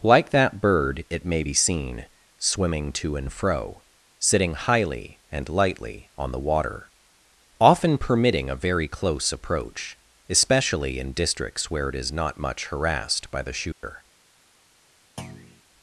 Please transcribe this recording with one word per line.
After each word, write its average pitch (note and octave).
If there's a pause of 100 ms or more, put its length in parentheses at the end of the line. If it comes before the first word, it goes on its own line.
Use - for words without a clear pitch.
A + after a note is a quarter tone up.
Like B2
that C3
bird D#2
it E2+
may E2
be D2
seen C2+ (300)
swimming D#2+
to D2
and C2+
fro, C2 (380)
sitting F#2
highly D#2 (140)
and C#2
lightly D2
on C2+
the B1+
water, D2+ (680)
often D3+
permitting A#2
a C2+
very F2
close D2+
approach, - (320)
especially C#2+
in C2
districts -
where C#2+
it C2+
is C2
not D#2
much C#2
harassed D2
by C2+
the C2+
shooter. - (1800)